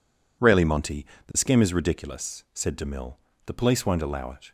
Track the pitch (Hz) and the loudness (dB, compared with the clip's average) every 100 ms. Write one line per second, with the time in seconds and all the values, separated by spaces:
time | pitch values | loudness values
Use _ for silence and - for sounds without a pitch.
0 | _ _ _ _ 120 95 80 76 - 73 | _ _ _ _ 6 6 4 0 -4 -10
1 | - - - - - 123 101 90 80 78 | -12 -20 -8 -4 2 4 4 2 0 -4
2 | 71 64 - - _ - 90 71 73 67 | -8 -12 -12 -14 _ -6 -6 -4 -8 -8
3 | 64 - _ _ - - 120 123 - 87 | -10 -16 _ _ -14 -2 0 0 0 -2
4 | 73 69 64 65 - | -2 -6 -8 -14 -20